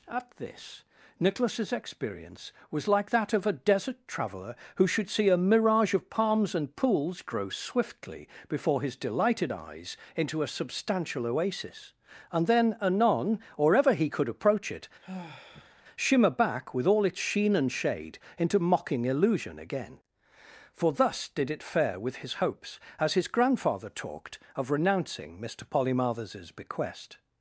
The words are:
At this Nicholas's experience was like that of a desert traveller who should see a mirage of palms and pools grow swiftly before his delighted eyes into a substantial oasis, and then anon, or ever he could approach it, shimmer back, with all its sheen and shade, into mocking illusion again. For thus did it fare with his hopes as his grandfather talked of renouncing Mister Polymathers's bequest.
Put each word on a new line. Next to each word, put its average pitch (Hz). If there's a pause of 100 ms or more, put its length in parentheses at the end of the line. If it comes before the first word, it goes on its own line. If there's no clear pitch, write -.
At 247
this - (360)
Nicholas's 202
experience 90 (200)
was 151
like 202
that 226
of 202
a 208
desert 202
traveller 101 (200)
who 185
should 190
see 208
a 180
mirage 220
of -
palms 220
and 151
pools 180
grow 101
swiftly - (220)
before 147
his 131
delighted 139
eyes 80 (180)
into 156
a 143
substantial 151
oasis, 156 (400)
and 170
then 233
anon, 196 (160)
or 151
ever 269
he 147
could 127
approach 208
it, 85 (1080)
shimmer 233
back, 127
with 127
all 208
its -
sheen 208
and 131
shade, 82 (180)
into 170
mocking 170
illusion 135
again. 110 (720)
For 165
thus -
did 143
it 156
fare 117
with 120
his -
hopes - (220)
as 156
his 180
grandfather 165
talked - (160)
of 131
renouncing 147
Mister -
Polymathers's 120
bequest. - (220)